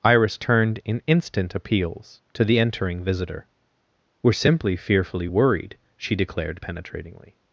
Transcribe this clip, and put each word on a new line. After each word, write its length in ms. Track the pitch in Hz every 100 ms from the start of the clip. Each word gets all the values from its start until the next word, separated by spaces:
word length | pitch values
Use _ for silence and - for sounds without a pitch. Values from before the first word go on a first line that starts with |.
Iris 340 | 113 120 107 -
turned 420 | - 113 110 107
in 180 | - 117
instant 480 | - 170 - - 90
appeals 680 | - - 104 85 - - - _
to 120 | -
the 120 | 107 117
entering 440 | 113 - 92 87
visitor. 440 | 90 92 87 85 _ _ _ _ _ _ _ _
"We're 100 | 123
simply 420 | 104 - 165 104 92
fearfully 500 | - 98 90 92
worried," 540 | 87 92 131 90 - - _ _
she 180 | -
declared 480 | 98 95 - 82 90
penetratingly. 760 | - 85 - 82 82 82 - _ _